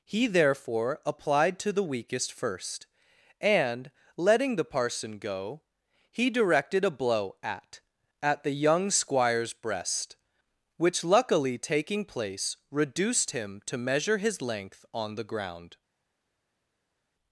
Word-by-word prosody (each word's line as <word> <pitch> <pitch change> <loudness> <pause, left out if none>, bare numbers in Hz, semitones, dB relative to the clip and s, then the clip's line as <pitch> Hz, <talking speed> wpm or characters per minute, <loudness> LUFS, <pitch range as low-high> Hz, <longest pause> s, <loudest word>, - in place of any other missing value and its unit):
He 225 +5 +1
therefore 140 - +2
applied 150 +4 +2
to 210 - -1
the 205 0 +1
weakest 125 - -4
first; - - -6 0.5
and, 130 - +2 0.3
letting 230 +9 +4
the 155 - 0
parson 120 -3 -3
go, 100 +10 -7 0.5
he 240 +3 +1
directed 195 - +3
a 200 - +3
blow 115 - -1
at - - -8 0.4
at 145 0 +1
the 145 - -1
young 155 +7 +3
squire's 120 -8 +3
breast, - - -3 0.6
which 175 +2 +2
luckily 165 - +4
taking 160 - -1
place, 95 - -4
reduced 155 - +1
him 100 -2 -7
to 140 - -5
measure 140 - +1
his 220 0 -1
length 110 -7 -7
on 110 -2 -5
the 115 - -6
ground. 90 -6 -8
145 Hz, 120 wpm, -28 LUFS, 115-190 Hz, 0.6 s, letting